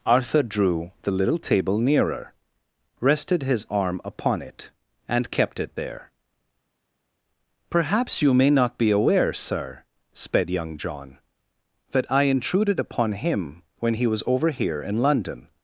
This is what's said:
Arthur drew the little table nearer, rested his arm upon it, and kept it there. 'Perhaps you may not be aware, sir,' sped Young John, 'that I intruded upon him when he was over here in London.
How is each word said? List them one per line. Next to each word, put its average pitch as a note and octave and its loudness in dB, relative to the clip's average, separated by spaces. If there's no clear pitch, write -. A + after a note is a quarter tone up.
Arthur B2+ 4
drew F#2+ 0
the G2+ -2
little F#2+ 0
table G2 0
nearer, A2+ 0
rested D3 0
his C3 -2
arm F#2 -2
upon G2+ -4
it, - -14
and A#2+ -2
kept - -2
it - -6
there. B1+ -10
'Perhaps F3 0
you C#3 4
may C3 4
not C3 2
be A2 2
aware, A2+ 2
sir,' C#2 -6
sped - 0
Young E2 -4
John, C#2 -10
'that B2+ 0
I C#3 2
intruded F3+ 0
upon A2+ -2
him G2+ -4
when A#2 0
he A#2 0
was A2 0
over C3 2
here F2 -2
in G#2 -4
London. F#2+ -2